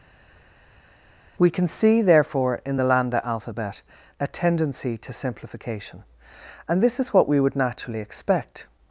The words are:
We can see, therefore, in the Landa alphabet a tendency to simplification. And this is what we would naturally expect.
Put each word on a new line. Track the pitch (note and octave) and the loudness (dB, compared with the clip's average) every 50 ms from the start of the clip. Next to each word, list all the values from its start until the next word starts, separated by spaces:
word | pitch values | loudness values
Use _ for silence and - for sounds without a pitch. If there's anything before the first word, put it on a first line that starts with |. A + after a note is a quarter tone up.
| _ _ _ _ _ - _ - _ _ _ _ _ _ _ - _ _ _ _ _ - _ _ _ - _ | _ _ _ _ _ -20 _ -20 _ _ _ _ _ _ _ -20 _ _ _ _ _ -20 _ _ _ -20 _
We | - F3+ F3 | 2 2 2
can | - - F3+ | 2 0 0
see, | E3 - - A3+ A3 A3 A3+ | 0 0 4 4 4 4 4
therefore, | G#3+ F#3 E3 D#3 C#3+ - - C#3 B2+ B2+ B2 - _ | 6 6 6 6 4 2 -2 -2 0 0 -2 -4 _
in | - C#3 | -4 -2
the | C3+ B2+ | 0 2
Landa | B2+ B2+ B2+ B2+ B2 A#2+ A#2 - | 2 2 2 2 0 -2 -2 -2
alphabet | A#2+ A#2 A2 - B2 A2 A#2+ A2 G2+ - - _ _ - - - _ _ _ | -2 -6 -6 -6 -8 -8 -6 -8 -8 -8 -12 _ _ -20 -20 -20 _ _ _
a | C#3+ | -6
tendency | - - - F3 F3 E3+ D#3+ D#3+ C#3+ C3 - - B2+ A#2 | -6 -4 -2 0 0 0 0 -2 -2 -4 -6 -6 -6 -6
to | A2 - - | -6 -8 -8
simplification. | A#2+ - - B2+ A2+ - - A2+ - A2+ - A#2+ A2+ G#2 - - - F2+ - _ _ _ _ - - - - - - - - | -8 -6 -6 -6 -6 -8 -14 -14 -14 -12 -8 -8 -8 -8 -10 -12 -14 -18 -20 _ _ _ _ -20 -20 -20 -20 -20 -20 -16 -6
And | - E3+ F#3 | -2 0 2
this | G#3 B3 - - | 4 2 2 2
is | B3+ - | -2 4
what | - G3 - - | 4 4 4 4
we | D3 C#3+ | 2 2
would | C3+ C3+ C3+ | 2 2 2
naturally | C#3 C3 B2 A#2 - - B2 A2+ A2 | 0 -2 -2 -4 -8 -10 -8 -6 -8
expect. | G#2 - - - - - F#3+ E3 - _ _ - - _ _ _ _ _ | -6 -6 -8 -6 -2 0 0 0 -2 _ _ -18 -18 _ _ _ _ _